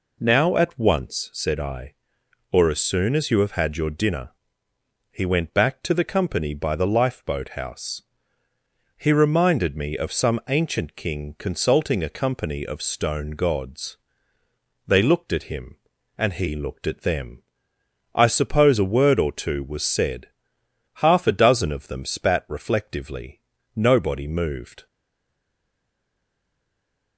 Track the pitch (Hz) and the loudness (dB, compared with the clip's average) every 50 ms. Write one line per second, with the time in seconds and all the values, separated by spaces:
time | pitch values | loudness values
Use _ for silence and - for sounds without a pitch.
0 | _ _ _ _ 117 117 117 131 156 175 - - 170 170 - - 113 104 85 71 | _ _ _ _ 2 2 4 4 4 2 2 2 0 0 -2 2 2 4 4 2
1 | 60 - - - - - - - - 85 76 71 73 69 67 62 64 73 _ _ | -2 -6 -10 -12 -12 -12 -12 -6 -2 -2 -2 -2 -4 -6 -6 -8 -12 -14 _ _
2 | _ _ _ _ _ _ _ _ _ _ - 92 85 80 76 - - - - 90 | _ _ _ _ _ _ _ _ _ _ 4 4 4 4 2 0 -4 -2 0 0
3 | 92 113 139 156 147 - 120 98 101 101 - 95 80 76 76 80 78 78 78 - | 0 2 0 -2 0 2 2 2 2 2 0 -2 -2 -2 -2 -2 -4 -4 -2 0
4 | 107 107 85 67 62 - _ _ _ _ _ _ _ _ _ _ _ _ _ _ | -2 -2 -2 -4 -8 -12 _ _ _ _ _ _ _ _ _ _ _ _ _ _
5 | _ _ _ - 95 90 90 87 85 - _ 101 107 131 - _ - - 170 165 | _ _ _ -4 0 2 2 0 0 0 _ 2 2 2 0 _ -4 -2 0 0
6 | 165 - - 190 185 - - 85 78 73 76 73 82 78 78 78 92 98 107 117 | 0 0 0 -2 -2 0 -2 -2 -2 -2 -4 -4 -2 -2 0 0 0 0 2 2
7 | 123 127 - _ _ - 73 67 65 - - 67 65 62 57 - - - - - | 2 0 -2 _ _ -6 -6 -6 -6 -8 -10 -10 -10 -10 -12 -12 -12 -12 -12 -12
8 | _ _ _ _ _ _ _ _ _ _ _ _ _ _ _ _ _ _ _ _ | _ _ _ _ _ _ _ _ _ _ _ _ _ _ _ _ _ _ _ _
9 | - 151 151 147 151 147 151 165 175 180 170 117 92 78 69 76 73 73 76 65 | 0 2 4 4 4 4 4 4 4 4 2 2 0 -2 -2 -4 -4 -4 -4 -4
10 | 73 - - - - 120 113 117 _ - 135 151 165 156 - - 82 76 _ - | -6 -4 -2 0 0 0 0 0 _ -2 -2 -2 -2 -2 -2 -6 -6 -6 _ -8
11 | - 90 76 73 73 73 73 _ - 95 85 - - - 127 156 - - 131 95 | -6 -4 -4 -4 -6 -8 -10 _ -6 -6 -4 0 2 4 4 2 2 0 -2 -2
12 | 80 73 _ - 139 135 131 - - 78 73 71 71 - 76 - - - - - | -2 -4 _ -4 -4 -4 -2 -2 -4 -4 -4 -6 -6 -8 -8 -8 -8 -8 -6 -4
13 | - 78 76 76 73 76 76 - 90 87 78 69 65 67 67 - - - - _ | -2 -2 -2 -4 -6 -6 -4 -2 0 0 0 -2 -4 -8 -14 -14 -14 -14 -14 _
14 | _ _ _ _ _ _ _ _ _ _ _ _ _ _ _ _ _ - 101 95 | _ _ _ _ _ _ _ _ _ _ _ _ _ _ _ _ _ 2 4 4
15 | 104 135 170 - _ - 87 76 - - 80 69 62 60 - _ _ _ _ _ | 6 4 2 0 _ -4 -4 -4 -4 -6 -10 -10 -10 -14 -20 _ _ _ _ _
16 | _ _ _ - 110 101 85 - 95 78 76 76 71 67 - _ - 85 76 _ | _ _ _ -4 -4 -4 -2 -2 -4 -4 -2 -4 -6 -6 -8 _ -6 -6 -6 _
17 | - 92 82 71 65 58 58 60 _ _ _ _ _ _ _ _ _ _ _ _ | -2 -2 -2 -2 -6 -10 -14 -20 _ _ _ _ _ _ _ _ _ _ _ _
18 | _ _ _ - 120 117 - - 135 - - 147 147 147 127 104 95 95 104 123 | _ _ _ 2 4 4 4 0 -2 0 4 6 6 6 6 4 2 2 2 2
19 | 139 143 135 104 80 73 - - - - 73 71 69 67 76 73 - - - - | 4 4 4 2 2 0 -2 -6 -6 -4 -4 -4 -4 -6 -8 -6 -6 -4 0 0
20 | 92 71 64 62 - _ _ _ _ _ _ _ _ _ _ _ _ _ _ - | 0 -2 -2 -8 -12 _ _ _ _ _ _ _ _ _ _ _ _ _ _ 2
21 | - 156 175 180 - 117 101 - 113 117 131 117 101 76 73 69 - - 71 65 | 4 4 4 4 2 0 2 6 6 4 6 4 0 -2 -4 -6 -6 -10 -10 -10
22 | 67 - - - - 95 90 - _ - 76 71 - - 113 107 - _ - 73 | -8 -8 -10 -2 0 0 0 0 _ -6 -10 -10 -4 -2 -2 -2 -2 _ -10 -10
23 | 67 69 69 62 60 62 - _ _ _ _ _ _ _ _ 110 107 120 131 120 | -8 -8 -10 -12 -12 -14 -18 _ _ _ _ _ _ _ _ 0 4 4 4 4
24 | 78 78 69 69 71 73 78 85 87 78 71 64 60 - - - _ _ _ _ | 2 -2 -4 -4 -4 -4 -2 -2 -2 -2 -4 -8 -10 -14 -20 -20 _ _ _ _
25 | _ _ _ _ _ _ _ _ _ _ _ _ _ _ _ _ _ _ _ _ | _ _ _ _ _ _ _ _ _ _ _ _ _ _ _ _ _ _ _ _
26 | _ _ _ _ _ _ _ _ _ _ _ _ _ _ _ _ _ _ _ _ | _ _ _ _ _ _ _ _ _ _ _ _ _ _ _ _ _ _ _ _
27 | _ _ _ | _ _ _